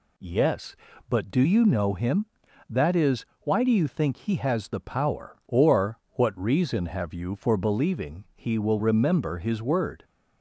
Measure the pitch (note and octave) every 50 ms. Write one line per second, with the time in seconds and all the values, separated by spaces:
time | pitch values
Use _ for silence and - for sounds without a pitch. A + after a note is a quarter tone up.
0 | _ _ _ _ G2 E2+ E2+ G#2 B2+ D#3+ C3 - - - - _ - - - -
1 | _ - B2 A2 F#2 G2 - B2+ C3 E3 G3 A#3 A#3 G#3+ C#3 G#2 G2+ G2+ F#2+ E2+
2 | A2+ A#2+ D3 G3+ G#3+ _ _ _ _ _ - - - - G#2+ B2 C#3+ E3+ F3+ F3
3 | D#3 C#3 B2+ A2 - _ _ _ _ C#3+ D#3 G#3+ B3+ B3+ A#3 G3+ E3 C3+ - -
4 | D#3 C#3+ B2+ - - - G3+ A2 - C3+ B2 A2+ G#2 - - F#2+ _ - - B2
5 | C#3+ D3+ G2 - - - - _ _ - A#2+ B2 D3 D#3+ C3+ G2+ F#2+ G#2 A2 _
6 | _ _ _ - B2 A2 G2 F#2 F#2 A2 C3+ F3 F3+ C3+ - G2+ F2 E2+ E2+ F#2+
7 | F2+ D#2+ F2 E2+ F2 F2+ G2+ - - A#2+ A2 F#2+ F2+ G#2+ G#2 A2 C#3 F#3 F#3 B2
8 | F2+ D2 D#2 F2+ - _ _ - - A#2+ A2+ A2 G#2 G#2+ A2 G#2 G#2+ A2 A2 A2
9 | A#2 D3+ F#3 E3 G#2+ D#2 E2+ F2 E2 A2+ A2+ G#2 A2+ B2 D#3+ F#3 D#3+ F2 C#2+ -
10 | - _ _ _ _ _ _ _